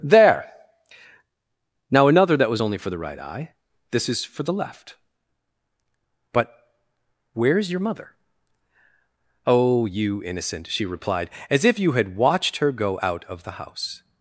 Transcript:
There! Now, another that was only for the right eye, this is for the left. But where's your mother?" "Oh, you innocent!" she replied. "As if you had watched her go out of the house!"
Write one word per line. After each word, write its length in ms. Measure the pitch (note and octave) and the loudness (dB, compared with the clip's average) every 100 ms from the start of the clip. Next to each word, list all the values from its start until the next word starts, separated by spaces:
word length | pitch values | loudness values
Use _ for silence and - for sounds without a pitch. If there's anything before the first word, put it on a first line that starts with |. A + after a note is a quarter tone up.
There! 480 | C#3+ A3 G#3 D#2+ - - - _ _ - - _ _ _ _ _ _ _ _ | 6 8 8 4 -4 -20 -20 _ _ -20 -20 _ _ _ _ _ _ _ _
Now, 160 | C3+ C#3 | 4 6
another 300 | E3+ F#3 D3 | 6 4 2
that 120 | A2+ | 2
was 140 | A2+ | 0
only 160 | A2 G2+ | -2 -2
for 140 | G2 | -6
the 80 | F2 | -6
right 200 | D#2 C#2+ | -8 -10
eye, 340 | C#2+ F#2+ E3 _ _ _ _ | -12 -12 -14 _ _ _ _
this 180 | A#2+ - | -4 -2
is 160 | A#2+ | -6
for 180 | - - | -8 -8
the 100 | D3 | -6
left. 420 | G3 - - - - _ _ _ _ _ _ _ _ _ _ _ _ _ | -6 -8 -14 -20 -20 _ _ _ _ _ _ _ _ _ _ _ _ _
But 200 | - - - _ _ _ _ _ _ _ | 0 0 -10 _ _ _ _ _ _ _
where's 380 | A2+ A#2+ F#3 F#3+ | -2 0 0 -2
your 80 | F3+ | -6
mother?" 380 | G#3 F#3 - _ _ _ _ _ _ _ _ _ _ _ _ _ | -6 -8 -14 _ _ _ _ _ _ _ _ _ _ _ _ _
"Oh, 400 | - B2 B2 B2 | 0 2 4 2
you 360 | A2 F#2+ G#2 G2+ | 0 -2 -4 -4
innocent!" 440 | F2 F2 - E2 E2 | -6 -8 -8 -10 -8
she 180 | - | -6
replied. 460 | G2 F2+ - F#2 F2 - - | -6 -6 -4 -4 -6 -12 -4
"As 140 | C#3 | 2
if 160 | G#3+ A#3+ | 2 2
you 140 | F3+ | 0
had 240 | B2 G2 F#2+ | 0 -2 0
watched 400 | B2+ F3+ - - | 0 2 -4 -2
her 140 | D3 | -4
go 280 | A#2+ G#2 F#2+ | -2 -4 -2
out 220 | F#2 F2 | -4 -4
of 180 | - F2+ | -10 -14
the 100 | F#2 | -14
house!" 500 | - - - - - _ _ | -14 -16 -12 -14 -14 _ _